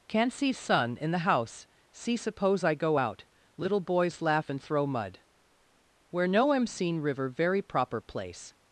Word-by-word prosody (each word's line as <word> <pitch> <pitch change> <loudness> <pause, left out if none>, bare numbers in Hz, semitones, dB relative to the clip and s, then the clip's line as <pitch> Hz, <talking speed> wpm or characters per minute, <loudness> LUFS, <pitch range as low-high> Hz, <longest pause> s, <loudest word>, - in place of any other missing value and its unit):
Can't 230 +3 +2
see 275 +1 +1
sun 120 - +1
in 155 +3 -3
the 180 - +1
house; 165 - 0 0.2
see 235 - -3
suppose 200 -4 0
I 160 -3 +4
go 155 0 +1
out, - - -1 0.3
little 190 +6 0
boys 175 -2 0
laugh 155 -2 +1
and 135 -1 -5
throw 145 -1 0
mud. 110 -9 -5 0.9
Where 180 +1 0
no 240 +10 +5
am 250 -4 +2
seen, 170 -5 -2
river 135 -3 -2
very 175 +9 +1
proper 125 - -2
place." 90 -3 -11
170 Hz, 170 wpm, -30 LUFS, 140-200 Hz, 0.9 s, no